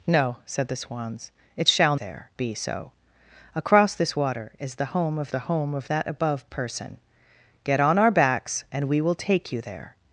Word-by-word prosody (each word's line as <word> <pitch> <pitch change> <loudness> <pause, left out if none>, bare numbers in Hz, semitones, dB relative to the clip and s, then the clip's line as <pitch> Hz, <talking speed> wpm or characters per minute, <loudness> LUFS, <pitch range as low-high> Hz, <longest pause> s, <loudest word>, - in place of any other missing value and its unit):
"No," 140 -8 +3
said 140 -2 -3
the 130 - -5
swans; 115 -3 -9 0.2
"it 165 - -3
shall 160 -5 +7
there 140 - -9
be 120 -4 -4
so. - - -6 0.6
Across 205 +6 +5
this 165 -3 -1
water 130 -6 -3
is 130 -2 -8
the 140 +1 -3
home 160 -3 -1
of 145 -3 -6
the 130 0 -4
home 150 -3 -2
of 135 -3 -6
that 155 +1 -1
Above 150 -3 -2
Person. 125 -3 -7 0.7
Get 140 0 +2
on 155 +6 +5
our 225 +2 +7
backs, 130 - +2
and 140 0 -2
we 150 +1 +2
will 170 +3 +1
take 185 -4 -1
you 120 - -3
there." 120 - -13
145 Hz, 190 wpm, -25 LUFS, 130-160 Hz, 0.7 s, shall